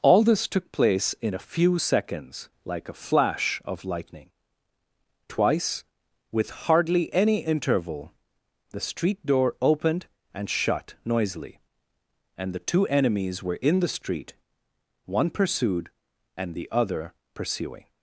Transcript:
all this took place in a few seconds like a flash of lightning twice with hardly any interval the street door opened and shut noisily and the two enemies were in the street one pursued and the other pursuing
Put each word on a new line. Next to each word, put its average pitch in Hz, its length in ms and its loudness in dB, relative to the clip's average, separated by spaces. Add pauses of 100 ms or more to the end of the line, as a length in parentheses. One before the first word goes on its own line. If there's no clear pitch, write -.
all 175 200 8
this 214 240 4
took - 240 -2
place 101 500 2
in 107 120 -2
a 92 140 -8
few 175 300 2
seconds 85 720 -2 (160)
like 87 240 -6
a - 100 -14
flash - 680 -2
of 90 200 -8
lightning 85 460 -8 (960)
twice - 560 0 (480)
with - 340 -2
hardly 170 460 2
any 202 320 2
interval 92 680 -2 (580)
the 101 100 -8
street - 440 -2
door 131 380 2
opened 156 440 2 (280)
and 101 160 -8
shut - 440 -2 (100)
noisily 98 560 -2 (760)
and 95 160 -4
the 87 140 -6
two 185 200 2
enemies 104 540 0
were 90 200 -4
in 165 180 2
the 175 160 -2
street - 400 -6 (680)
one 117 260 0
pursued 92 600 -2 (460)
and 90 200 -6
the 87 160 -8
other 92 420 -2 (200)
pursuing 71 500 -6 (180)